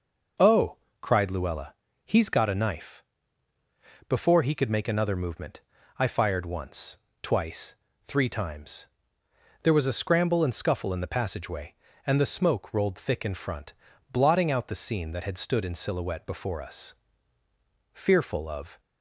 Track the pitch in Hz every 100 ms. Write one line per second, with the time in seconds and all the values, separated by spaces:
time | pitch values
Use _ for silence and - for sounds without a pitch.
0 | _ _ _ - 196 220 90 - _ _
1 | - 110 98 95 90 78 69 _ _ _
2 | - 226 214 - 107 98 107 80 - -
3 | _ _ _ _ _ _ _ _ - -
4 | - 123 - 175 131 151 120 110 107 107
5 | 104 92 87 82 76 - _ _ _ -
6 | 131 - 107 92 87 85 67 - - -
7 | _ _ - 104 82 - - - _ _
8 | - 139 127 - 87 76 78 - - _
9 | _ _ _ _ _ _ 165 156 131 -
10 | - 170 175 170 147 - - 135 98 92
11 | 90 127 110 95 85 78 73 _ _ _
12 | - 139 139 - 180 117 - 110 101 95
13 | - 123 107 95 - 78 - _ - -
14 | _ 123 139 175 165 131 - 98 - 104
15 | 80 85 98 92 - 120 92 87 - 90
16 | 87 82 - 87 98 82 69 - - -
17 | _ _ _ _ _ _ _ _ _ -
18 | - 185 - 80 80 73 76 - _ _